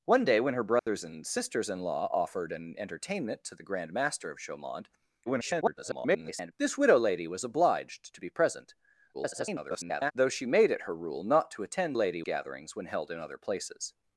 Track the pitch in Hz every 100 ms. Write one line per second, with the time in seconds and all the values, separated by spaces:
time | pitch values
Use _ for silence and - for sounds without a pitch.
0 | - 254 131 110 135 123 104 120 113 98
1 | 82 80 - 240 240 117 104 92 90 73
2 | 95 90 85 98 82 82 82 - 101 82
3 | - 196 113 127 - - - 95 82 98
4 | 143 - 85 71 - 73 67 67 - _
5 | _ _ 117 131 - 170 - - - 127
6 | 123 190 - - 87 _ 285 - 277 143
7 | 113 87 82 92 123 139 170 85 69 -
8 | - - 90 - 160 69 64 _ _ _
9 | _ - - - 175 185 69 - 85 76
10 | 143 131 131 - 123 180 208 110 - 82
11 | 85 69 98 151 - - 98 - 175 123
12 | 98 85 82 76 69 67 80 - 90 98
13 | 76 82 76 69 - 95 - - - _
14 | _